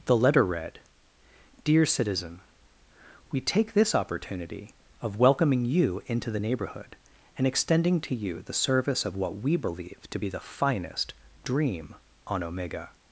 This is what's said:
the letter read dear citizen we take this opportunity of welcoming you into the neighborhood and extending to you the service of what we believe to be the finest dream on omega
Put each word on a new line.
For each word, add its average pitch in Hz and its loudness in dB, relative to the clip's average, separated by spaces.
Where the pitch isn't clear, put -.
the 123 6
letter 131 6
read 85 -4
dear 156 4
citizen 92 -2
we 135 -2
take 214 0
this 214 4
opportunity 92 -4
of 104 -4
welcoming 135 6
you 120 2
into 117 -2
the 107 -2
neighborhood 107 -4
and 131 0
extending 165 2
to 139 -4
you 101 -4
the - -10
service 131 0
of 95 -4
what 95 -2
we 135 0
believe 87 -6
to 98 -4
be 98 -2
the 90 -6
finest - -4
dream 123 -2
on 92 -2
omega 87 -6